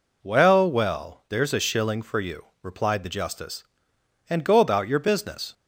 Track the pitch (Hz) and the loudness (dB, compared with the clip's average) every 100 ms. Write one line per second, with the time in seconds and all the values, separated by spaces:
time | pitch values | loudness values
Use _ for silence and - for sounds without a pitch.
0 | _ _ 95 117 180 190 185 120 104 76 | _ _ 0 4 6 6 4 2 0 -2
1 | 76 - _ 104 143 113 - 113 110 110 | -8 -18 _ -4 -2 -2 -2 -2 -2 -4
2 | 110 113 92 76 _ _ 95 - 107 104 | -4 -6 -4 -10 _ _ -16 -4 -2 -2
3 | 90 101 85 - - - _ _ _ _ | -4 -6 -6 -8 -12 -14 _ _ _ _
4 | _ _ _ 170 151 220 185 101 104 143 | _ _ _ -4 4 4 4 0 0 -2
5 | 208 202 - - - - | 0 -2 -4 -12 -14 -14